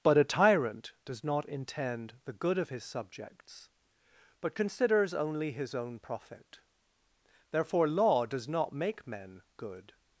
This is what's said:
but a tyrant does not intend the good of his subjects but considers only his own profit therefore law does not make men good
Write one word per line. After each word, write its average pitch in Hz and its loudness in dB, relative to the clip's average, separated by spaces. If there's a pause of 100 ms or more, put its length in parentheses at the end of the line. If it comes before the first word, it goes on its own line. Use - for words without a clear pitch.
but 151 8
a 147 8
tyrant 143 2 (120)
does 127 -10
not 147 -2
intend 127 -6 (120)
the 131 -10
good 170 -2
of 180 -4
his 123 -10
subjects - -14 (720)
but 170 -4
considers 208 2
only 151 -2
his 127 -6
own 120 -6
profit - -12 (920)
therefore 160 2
law 156 4
does 117 -6
not 156 -2
make 170 -4
men 95 -12 (160)
good 95 -12 (260)